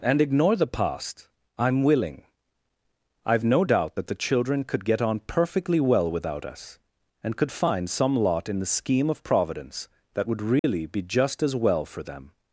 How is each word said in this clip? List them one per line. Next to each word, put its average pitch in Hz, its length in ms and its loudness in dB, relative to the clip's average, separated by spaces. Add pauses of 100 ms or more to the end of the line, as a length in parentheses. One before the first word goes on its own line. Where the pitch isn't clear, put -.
"And 131 180 2
ignore 151 360 4
the 175 120 0
past? - 600 -4 (300)
I'm 127 240 2
willing. 113 400 2 (1000)
I've 113 200 2
no 127 200 4
doubt 104 360 0
that 95 140 -6
the 101 60 -4
children 131 500 -2
could 117 200 -4
get 110 160 0
on 110 200 0
perfectly 170 600 -2
well 113 300 4
without 80 340 -4
us, - 340 -16 (460)
and 110 120 -2
could 143 160 0
find 95 360 -2
some 135 260 0
lot 98 360 0
in 98 100 -2
the 95 60 -4
scheme 131 420 -2
of 156 160 -6
Providence 80 640 -2 (240)
that 101 160 -2
would 110 160 -4
really 107 440 0
be 95 160 -4
just 123 420 0
as 135 100 -2
well 95 320 2
for - 160 -12
them." 69 320 -14 (180)